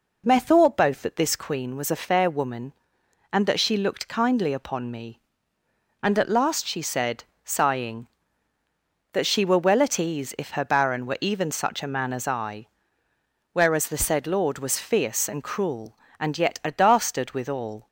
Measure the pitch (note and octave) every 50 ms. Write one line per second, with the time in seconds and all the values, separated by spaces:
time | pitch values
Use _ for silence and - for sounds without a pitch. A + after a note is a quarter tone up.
0 | _ _ _ _ - A3+ B3+ B3 - - D#4+ E4+ E4+ C#4+ - - E3+ C#3+ C3+ -
1 | - - _ - D#3+ - - - - - D#3 C3 B2+ B2 B2+ C#3 C#3+ - D#3+ -
2 | - - F#3 F3+ F#3 F3+ D3+ C#3+ C#3 B2+ A#2+ A#2 A#2+ C3+ _ _ _ _ _ _
3 | _ _ _ _ _ _ - G3 G#3 G3 - - - - A3 G3+ G3 G3 - -
4 | - _ - A3+ A#3 B3 B3+ A#3 F#3+ D3 C3+ C3 _ - C3+ B2+ A#2+ A#2+ A#2+ A2+
5 | A#2 A#2 A2+ _ _ _ _ _ _ _ _ _ _ _ _ _ _ _ _ _
6 | - G3+ G3+ G#3+ - - G#3 A#3 C4 D#4 E4 - - - - F3 D3+ - - C3+
7 | B2 A#2+ A#2 - - _ _ _ _ - - - D3+ C#3 C3+ C3 A#2+ A2+ A2+ A2+
8 | A#2+ _ _ _ _ _ _ _ _ _ _ _ _ _ _ _ _ _ _ _
9 | _ _ - D3 - - - G#3+ G3 F3 F#3 F3+ E3 F#3+ G3 B3 C#4+ - - -
10 | E3 E3 E3 D3 C3+ - - - D3 - - D3 C#3 - C#3+ C#3 C#3 C3 B2+ B2
11 | B2 B2 C3+ - - G3 G#3+ G3 F#3 D#3 - - - - - - - C#3+ C3+ C3+
12 | C3 B2+ B2+ B2+ - C#3 C3 A#2 A2 G#2+ G#2 G#2+ A2 _ _ _ _ _ _ _
13 | _ _ _ _ _ _ _ _ _ _ _ F3 E3+ E3 D#3+ D#3 - - D3+ C#3+
14 | - - E3 D3 - D#3 F3+ G3+ F#3 D3 C3+ C3+ C3+ C3 - - - - A#3 G#3
15 | C#3 A2 - - - - - D3 - - - - G3 F3 C3+ A2+ A2 A2+ _ _
16 | _ _ - _ D#3 D#3 D3 D#3+ E3+ - - - - D#3 - - F#3 G#3 A#3+ A3+
17 | - - - C#3+ B2+ - - C3+ B2 C#3+ C#3 C3 A#2 G#2+ G#2+ A2 - _